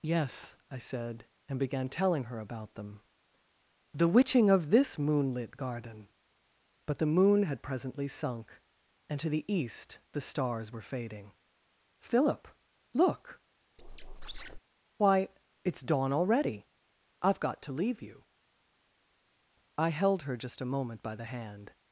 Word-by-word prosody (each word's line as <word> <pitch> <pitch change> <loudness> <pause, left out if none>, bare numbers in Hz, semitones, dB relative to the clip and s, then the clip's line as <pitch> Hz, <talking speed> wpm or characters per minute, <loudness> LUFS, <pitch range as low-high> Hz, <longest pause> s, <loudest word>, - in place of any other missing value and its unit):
"Yes," 160 -4 -2
I 130 - -9
said. 120 -1 -7 0.2
And 135 -2 -3
began 130 -1 -1
telling 170 -3 +1
her 115 -1 -8
about 110 0 -10
them. 105 -1 -12 0.9
The 170 +4 +4
witching 235 +2 +7
of 185 -6 +5
this 255 - +5
moonlit 140 -5 0
garden! 120 -5 -8 0.8
But 150 - -3
the 155 -1 +2
moon 200 +4 +7
had 140 - -3
presently 135 +1 -5
sunk, 120 -4 -6 0.5
and 150 - -3
to 160 - -1
the 155 0 -1
east 145 - -4
the 145 - -3
stars 120 -5 -3
were 115 -3 -11
fading. 105 -3 -9 0.7
"Philip! 270 +5 +2 0.4
Look! - - +2 1.6
Why, 195 -2 +5 0.3
it's 180 - -2
dawn 135 -4 +1
already. 215 - +2 0.6
I've 195 +1 +3
got - - -3
to 140 - -8
leave 205 - -2
you." - - -16 1.5
I 165 +1 +3
held 190 +2 +2
her 130 -3 -4
just 125 +2 -8
a 125 -1 -4
moment 125 -5 -3
by 110 -1 -6
the 115 +1 -10
hand. 110 -4 -10
135 Hz, 135 wpm, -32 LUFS, 120-175 Hz, 1.6 s, witching